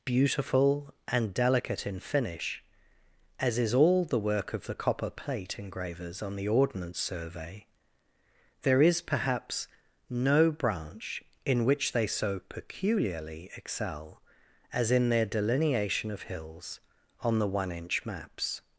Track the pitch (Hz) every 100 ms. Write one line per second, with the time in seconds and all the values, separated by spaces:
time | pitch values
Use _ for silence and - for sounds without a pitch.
0 | - 123 139 - - 131 139 143 143 _
1 | - 127 110 92 123 131 - 104 - 95
2 | - 147 107 82 - - _ _ _ _
3 | _ _ _ - 131 113 113 123 165 185
4 | 170 120 104 104 - 104 - 110 - 113
5 | 104 - - 123 92 - 101 92 92 85
6 | 87 92 101 98 101 117 135 98 87 -
7 | - 87 82 85 80 101 - _ _ _
8 | _ _ _ _ _ _ 139 131 160 170
9 | - 135 131 123 - - - _ _ _
10 | _ 123 131 147 165 151 120 90 78 147
11 | - - - _ - 123 117 143 - 120
12 | 107 - 107 98 _ - - - 190 226
13 | 110 82 78 80 90 - - - 104 76
14 | 78 - _ _ _ _ _ 127 113 127
15 | 123 117 107 110 104 135 160 120 104 -
16 | 107 104 - 90 80 80 - - _ _
17 | _ _ 120 113 104 98 92 85 85 -
18 | 113 90 - - - - _